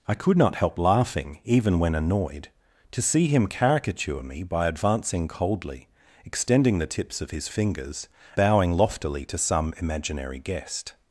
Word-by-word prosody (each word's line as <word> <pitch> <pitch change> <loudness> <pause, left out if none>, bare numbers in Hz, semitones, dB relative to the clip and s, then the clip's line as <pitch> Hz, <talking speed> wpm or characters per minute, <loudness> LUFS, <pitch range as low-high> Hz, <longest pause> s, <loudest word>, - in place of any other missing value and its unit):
I 105 - +1
could 190 - +3
not 160 - +5
help 85 -2 -1
laughing, 85 -5 +1
even 110 -8 +3
when 85 -1 +1
annoyed, 80 -3 -2 0.4
to - - -4
see 160 +7 +4
him 135 -9 +3
caricature 100 - 0
me 65 +7 -10
by 85 -2 -1
advancing 90 +1 -1
coldly, 80 - -5 0.4
extending 125 -6 +3
the 80 - -2
tips - - -5
of - - -8
his - - -5
fingers, 85 -10 -4 0.3
bowing 100 -3 +4
loftily 70 -4 0
to - - -8
some 80 0 +1
imaginary 75 -5 -5
guest. - - -7
85 Hz, 150 wpm, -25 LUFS, 75-110 Hz, 0.4 s, not